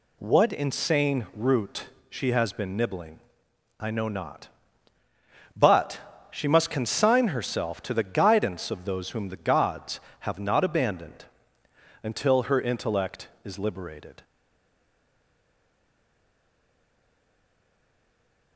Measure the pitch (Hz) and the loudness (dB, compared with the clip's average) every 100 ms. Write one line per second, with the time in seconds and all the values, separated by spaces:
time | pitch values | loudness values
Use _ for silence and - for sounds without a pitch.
0 | _ _ 104 147 214 - 143 - - 151 | _ _ 4 4 4 0 -4 -4 0 2
1 | 143 139 107 104 123 127 101 - - - | 2 0 -4 -2 2 2 2 -10 -14 -20
2 | _ - 131 120 113 - 95 98 117 92 | _ -4 0 2 0 -2 -4 -2 -2 -4
3 | 80 80 _ _ _ _ _ _ 110 113 | -10 -16 _ _ _ _ _ _ -4 -2
4 | 110 101 80 67 - _ _ _ _ _ | -2 -4 -8 -14 -20 _ _ _ _ _
5 | _ _ _ - - - 147 156 - - | _ _ _ -20 -20 4 6 6 0 -12
6 | - - - - 143 160 - 143 120 - | -16 -20 -16 -6 2 2 2 -4 -2 2
7 | 214 247 233 135 - 107 82 82 - 113 | 4 4 2 -2 -4 -4 -4 -6 -2 -2
8 | 98 92 190 226 120 87 - 95 90 92 | 0 2 4 4 2 -4 -6 -6 -4 -4
9 | 90 113 98 90 - 147 107 80 - - | -4 -6 -6 -4 2 2 2 -2 -12 -14
10 | - - - 95 101 120 175 156 120 90 | -16 -8 -8 -4 0 2 2 0 0 -4
11 | 80 - - _ _ _ _ _ - - | -12 -16 -20 _ _ _ _ _ -20 -10
12 | 110 110 139 131 120 131 120 123 123 104 | -8 0 4 4 4 0 2 -2 0 0
13 | 92 - - _ 104 95 104 92 87 76 | -2 -6 -20 _ -12 -4 -4 -4 -10 -12
14 | 78 - _ _ _ _ _ _ _ _ | -16 -20 _ _ _ _ _ _ _ _
15 | _ _ _ _ _ _ _ _ _ _ | _ _ _ _ _ _ _ _ _ _
16 | _ _ _ _ _ _ _ _ _ _ | _ _ _ _ _ _ _ _ _ _
17 | _ _ _ _ _ _ _ _ _ _ | _ _ _ _ _ _ _ _ _ _
18 | _ _ _ _ _ | _ _ _ _ _